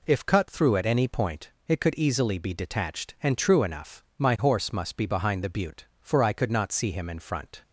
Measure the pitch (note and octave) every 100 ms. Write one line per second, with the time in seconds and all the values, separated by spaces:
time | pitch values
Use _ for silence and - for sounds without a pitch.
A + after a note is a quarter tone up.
0 | - C#3 - G3 - - D3 G2 G#2 A#2+
1 | B2+ - F#2+ D2+ - _ - D#3+ E3 D#3
2 | D3+ B2 A#2 F#2 F#2+ E2+ F2+ - E2 -
3 | - - D3 B2+ - F#3 G2 - - -
4 | _ _ C3+ A#2+ C#3+ A2 - G2+ E2+ -
5 | G#2 G2 G#2 G2 F#2+ G2+ E2+ - - _
6 | - D3 A2+ - A#2+ A2+ G2+ - A2 E2+
7 | E2+ E2 - E2 - - _